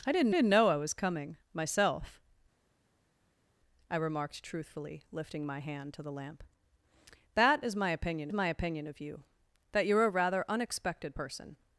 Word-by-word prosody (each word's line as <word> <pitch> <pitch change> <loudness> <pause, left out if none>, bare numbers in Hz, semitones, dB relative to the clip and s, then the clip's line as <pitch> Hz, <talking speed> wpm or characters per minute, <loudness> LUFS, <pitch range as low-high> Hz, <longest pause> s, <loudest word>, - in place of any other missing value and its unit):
"I 270 - +2
didn't 290 - +4
didn't 205 +3 +5
know 215 +2 +8
I 165 - +5
was 150 +1 -2
coming 160 -5 -4 0.2
myself," 165 +5 0 1.7
I 170 - -2
remarked 155 -2 -3
truthfully, 155 -3 -10
lifting 155 -1 -7
my 140 0 -6
hand 145 -1 -9
to - - -12
the 145 -1 -9
lamp. 140 +2 -11 0.9
"That 265 +6 +7
is 235 -3 -2
my 195 -4 +1
opinion 160 -2 -4
my 195 -4 +1
opinion 160 -2 -4
of 150 -2 -12
you, 150 -1 -11 0.5
that 210 - +3
you're 210 +2 +5
a 225 - +5
rather 185 0 +2
unexpected 180 - -3
person. - - -10
165 Hz, 160 wpm, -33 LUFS, 150-205 Hz, 1.7 s, know